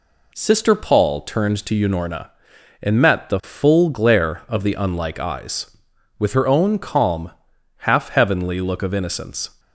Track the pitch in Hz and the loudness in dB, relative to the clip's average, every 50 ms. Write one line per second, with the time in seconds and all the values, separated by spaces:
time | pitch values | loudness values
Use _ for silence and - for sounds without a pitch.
0 | _ _ _ _ _ _ _ - - - 220 214 - 226 214 - - - 143 113 | _ _ _ _ _ _ _ -8 0 0 0 2 4 2 2 2 2 2 4 4
1 | 90 76 71 76 - - - 113 104 104 104 101 - - 113 104 104 98 98 87 | 4 4 0 -4 -8 -6 -4 -2 0 0 -2 -2 -2 -4 -2 0 0 0 0 -2
2 | 87 85 85 76 - - _ _ _ _ _ - _ _ _ _ - 104 107 117 | -4 -6 -8 -10 -12 -16 _ _ _ _ _ -20 _ _ _ _ -2 0 2 4
3 | 151 160 123 - - - 98 95 - - - - - 147 156 170 175 165 135 - | 4 4 2 0 -2 -4 -4 -4 -4 -10 -8 2 4 4 6 6 4 2 0 2
4 | 107 117 113 98 82 80 78 - - - 113 104 95 104 - - 101 95 87 85 | 4 4 4 4 2 0 -4 -8 -8 -6 -6 -2 -2 -2 -2 0 -2 -2 -2 -4
5 | 82 80 80 - 69 87 71 64 - - - - - _ _ _ _ _ _ _ | -4 -6 -6 -6 -6 -6 -6 -8 -10 -10 -10 -10 -10 _ _ _ _ _ _ _
6 | _ _ _ _ 107 98 - 131 131 131 135 151 180 202 214 202 - - - 147 | _ _ _ _ -4 0 0 0 2 2 2 2 2 0 0 -4 -6 -2 0 0
7 | 123 95 85 82 82 82 - _ _ _ _ _ _ _ _ _ - 113 120 147 | 2 2 0 -4 -8 -12 -14 _ _ _ _ _ _ _ _ _ -2 0 0 0
8 | - - - 139 120 98 98 90 90 90 90 90 92 92 92 - 101 92 98 98 | 0 0 2 2 2 2 2 -2 -2 -4 -4 -4 -2 -4 -4 -4 -4 -4 -4 -4
9 | 92 85 - - 80 - - - - - _ _ _ _ | -4 -4 -8 -8 -10 -12 -12 -12 -12 -12 _ _ _ _